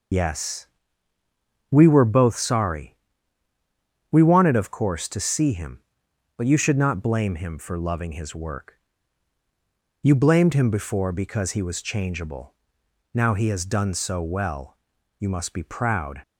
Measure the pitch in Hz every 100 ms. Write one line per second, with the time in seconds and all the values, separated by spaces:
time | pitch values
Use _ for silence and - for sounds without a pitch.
0 | _ 92 82 73 - - - _ _ _
1 | _ _ _ _ _ _ _ 139 165 147
2 | 117 123 123 - - 117 101 78 65 _
3 | _ _ _ _ _ _ _ _ _ _
4 | _ 156 160 180 180 120 98 - 107 82
5 | - 101 - - 151 87 73 62 _ _
6 | _ _ _ - 120 151 - 139 139 95
7 | 113 113 104 82 87 80 - 87 85 85
8 | 85 78 76 80 80 67 - _ _ _
9 | _ _ _ _ _ _ _ _ _ _
10 | 135 139 139 165 175 139 123 104 - 104
11 | 92 90 95 110 92 107 87 85 - 110
12 | 92 85 80 67 64 _ _ _ _ _
13 | _ 117 117 101 110 98 92 104 101 87
14 | - 90 82 95 95 71 65 _ _ _
15 | _ _ 98 92 - - 85 - 120 104
16 | 71 71 -